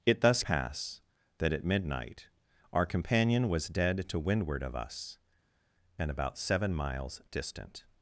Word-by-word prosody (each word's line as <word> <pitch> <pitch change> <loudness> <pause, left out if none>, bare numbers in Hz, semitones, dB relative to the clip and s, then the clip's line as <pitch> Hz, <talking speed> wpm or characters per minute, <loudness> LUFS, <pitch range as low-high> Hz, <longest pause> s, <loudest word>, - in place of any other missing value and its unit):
It 115 - +5
thus 120 +1 +8
pass 70 - -2 0.3
that 80 -1 +1
at 80 - -2
midnight 85 -9 -2 0.4
our 90 +1 +4
companion 115 +7 +3
was 80 -3 0
dead 90 +1 +1
to 85 - -1
windward 80 -6 0
of 65 -2 -6
us, - - -7 0.8
and 80 -3 -2
about 65 - -4
seven 100 +1 +1
miles 70 -4 -4
distant. - - -7
90 Hz, 140 wpm, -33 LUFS, 75-100 Hz, 0.8 s, thus